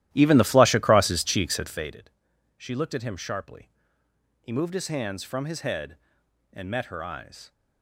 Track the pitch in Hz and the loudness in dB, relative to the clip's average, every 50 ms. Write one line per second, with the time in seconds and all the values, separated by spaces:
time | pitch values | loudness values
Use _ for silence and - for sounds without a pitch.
0 | _ _ _ 135 147 151 156 123 104 - - 131 123 - - 110 - - 110 101 | _ _ _ 4 6 8 8 6 6 8 8 6 6 8 6 2 4 6 6 6
1 | - - 90 80 - - - 107 90 - - - 78 - - 85 78 71 - - | 6 4 -2 -2 -2 -2 -2 -2 -2 -2 -4 -6 -6 -8 -8 -8 -8 -8 -12 -16
2 | - - _ _ _ _ _ _ _ _ _ _ - - 123 127 - - - 127 | -20 -20 _ _ _ _ _ _ _ _ _ _ -12 -10 -6 -6 -6 -6 -6 -8
3 | 113 123 98 85 - - 107 98 - - - - - _ _ _ _ _ _ _ | -8 -8 -10 -10 -10 -8 -8 -8 -10 -12 -20 -20 -20 _ _ _ _ _ _ _
4 | _ _ _ _ _ _ _ _ _ - 117 131 170 170 180 190 - - 156 139 | _ _ _ _ _ _ _ _ _ -8 -4 -4 -4 -4 -6 -8 -8 -6 -6 -6
5 | 117 101 98 92 - - - 131 139 156 170 - - 131 98 80 73 73 82 _ | -6 -6 -8 -8 -10 -8 -8 -8 -6 -8 -10 -8 -6 -6 -6 -6 -8 -10 -16 _
6 | _ _ _ _ _ _ _ _ _ _ _ - 95 92 110 127 123 - 95 82 | _ _ _ _ _ _ _ _ _ _ _ -12 -10 -6 -6 -8 -8 -8 -10 -10
7 | 80 87 80 65 55 - - - - - _ _ _ _ _ _ | -10 -10 -10 -12 -14 -18 -20 -20 -20 -20 _ _ _ _ _ _